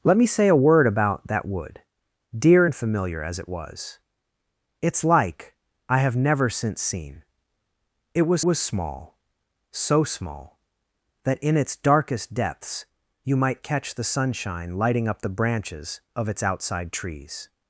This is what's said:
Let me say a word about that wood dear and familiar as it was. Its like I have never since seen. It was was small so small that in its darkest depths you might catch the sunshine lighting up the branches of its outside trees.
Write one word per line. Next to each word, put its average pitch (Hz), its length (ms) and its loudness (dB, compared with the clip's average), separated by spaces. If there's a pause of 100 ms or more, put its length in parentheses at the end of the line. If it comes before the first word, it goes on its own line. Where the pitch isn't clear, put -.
Let 185 140 6
me 240 80 6
say 214 220 2
a 185 80 8
word 147 320 6
about 104 400 0
that 107 180 -2
wood 92 360 -8 (560)
dear 175 280 6
and 165 120 0
familiar 92 480 -2
as 87 160 -6
it - 100 -12
was. - 500 -12 (840)
Its - 220 -2
like 156 520 0 (340)
I 127 100 4
have 131 160 2
never 135 340 2
since 107 320 -4
seen. 78 420 -8 (880)
It 170 100 2
was 160 200 2
was 165 200 2
small 78 560 -6 (600)
so 151 280 2
small 71 540 -8 (680)
that 131 160 0
in 156 180 0
its - 180 -2
darkest 143 580 0
depths - 520 -6 (380)
you 135 120 0
might 131 260 0
catch - 320 -6
the 120 100 -6
sunshine 92 760 -4
lighting 117 300 0
up 107 140 -4
the 101 80 -4
branches 101 720 -4 (160)
of 110 120 -4
its 104 140 -4
outside 90 500 -4
trees. 73 580 -10 (200)